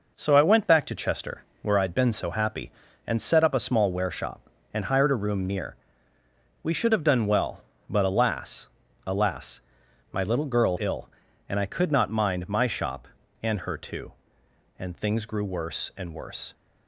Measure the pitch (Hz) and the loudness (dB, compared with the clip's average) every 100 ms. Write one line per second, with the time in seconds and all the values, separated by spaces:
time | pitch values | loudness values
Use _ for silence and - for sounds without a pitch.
0 | _ - - 143 160 220 - - - 98 | _ -6 4 6 6 4 6 2 2 -4
1 | - 82 - - _ _ 110 101 95 104 | -2 -4 -6 -12 _ _ 2 2 2 2
2 | 127 107 87 107 107 78 58 - - _ | 2 2 -2 -2 -2 -4 -10 -16 -20 _
3 | - 113 - 160 160 123 - 120 101 90 | -4 0 4 4 4 2 0 2 2 2
4 | 92 - 64 - _ _ _ 110 95 135 | -2 -2 -6 -8 _ _ _ -6 0 2
5 | 143 123 104 101 92 98 62 - _ _ | 2 2 0 0 0 -2 -6 -12 _ _
6 | _ _ _ _ _ _ 156 165 233 208 | _ _ _ _ _ _ -4 0 0 2
7 | 147 127 104 104 73 55 _ _ - 104 | 2 2 4 2 0 -6 _ _ -2 0
8 | 95 98 120 69 - - - _ _ _ | 2 2 2 0 -6 -8 -10 _ _ _
9 | - 196 208 143 - - _ _ _ _ | -4 0 0 0 -8 -10 _ _ _ _
10 | _ - 92 123 151 120 107 90 101 76 | _ -4 -2 -2 0 2 2 0 -2 -2
11 | - _ _ _ - 101 101 - 175 143 | -8 _ _ _ -4 -2 -2 -2 0 2
12 | 90 110 101 92 85 104 123 - 71 65 | 0 0 0 0 -2 -2 0 -2 -6 -6
13 | - _ _ _ 113 104 - 78 - 80 | -14 _ _ _ -4 -2 -4 -8 -8 -10
14 | 60 - _ _ _ _ _ _ 92 85 | -10 -16 _ _ _ _ _ _ -8 -4
15 | 104 110 107 107 104 90 82 - - - | -2 -2 -2 -4 -4 -4 -4 -6 -8 -8
16 | 90 78 58 - - - _ _ | -10 -8 -10 -8 -10 -12 _ _